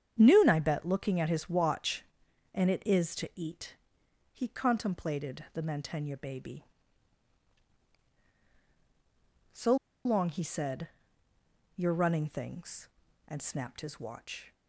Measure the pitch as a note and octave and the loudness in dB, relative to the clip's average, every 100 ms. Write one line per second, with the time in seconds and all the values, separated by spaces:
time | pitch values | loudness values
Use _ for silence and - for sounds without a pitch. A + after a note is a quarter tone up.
0 | _ - A3 G4+ E4 D#3+ D#3 D3 E3+ G3 | _ 8 10 10 8 6 2 0 -2 -2
1 | - F3+ D#3+ D#3+ - F3 E3 - - - | 0 0 0 -2 0 2 2 0 -4 -8
2 | - _ _ _ _ - F#3 F#3+ - F#3 | -12 _ _ _ _ -2 0 0 0 0
3 | E3+ - - - D#3+ - - - _ _ | 0 -6 -10 -8 -10 -10 -18 -18 _ _
4 | _ _ _ _ B3 - B3+ A#3 G#3 F3+ | _ _ _ _ -8 -2 0 0 -2 -4
5 | E3 C#3+ C#3+ C#3 - E3 D#3+ D3 - D#3+ | -4 -4 -6 -10 -10 -6 -4 -4 -6 -6
6 | D3 C#3 C3+ C3 C3 C#3 _ _ _ _ | -6 -8 -8 -10 -10 -14 _ _ _ _
7 | _ _ _ _ _ _ _ _ _ _ | _ _ _ _ _ _ _ _ _ _
8 | _ _ _ _ _ _ _ _ _ _ | _ _ _ _ _ _ _ _ _ _
9 | _ _ _ _ _ - A#3 C4 _ _ | _ _ _ _ _ -4 2 2 _ _
10 | B3 G#3+ F3 D3 D#3+ - C#3+ C3 D#3+ _ | -2 0 0 -4 -6 -4 -6 -6 -12 _
11 | _ _ _ _ _ _ _ - F3 E3+ | _ _ _ _ _ _ _ -4 -2 2
12 | E3+ E3 D3+ - A#2+ C#3+ - - - _ | 0 0 -4 -6 -10 -12 -14 -18 -20 _
13 | _ _ - D#3 - D#3 B2 - - - | _ _ -14 -12 -8 -8 -8 -10 -14 -12
14 | A2 A#2 - - - _ | -14 -14 -14 -16 -16 _